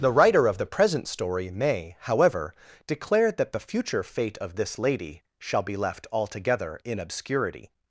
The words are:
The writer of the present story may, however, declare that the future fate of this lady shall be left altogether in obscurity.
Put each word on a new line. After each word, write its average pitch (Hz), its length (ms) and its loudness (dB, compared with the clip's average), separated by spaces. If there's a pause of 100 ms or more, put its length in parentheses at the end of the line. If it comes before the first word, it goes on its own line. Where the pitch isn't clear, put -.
The 131 100 4
writer 156 360 8
of 98 100 2
the 104 80 -2
present 180 420 2
story 92 440 -4
may, 95 480 -2
however, 113 560 2 (320)
declare 214 460 2
that - 180 -2
the 107 80 -4
future 165 420 -4
fate 110 380 -4
of 90 160 -10
this 104 240 -4
lady 107 420 -4 (160)
shall - 240 -2
be 98 160 -6
left 98 340 -4
altogether 104 720 -4
in 117 140 -6
obscurity. 90 720 -6 (200)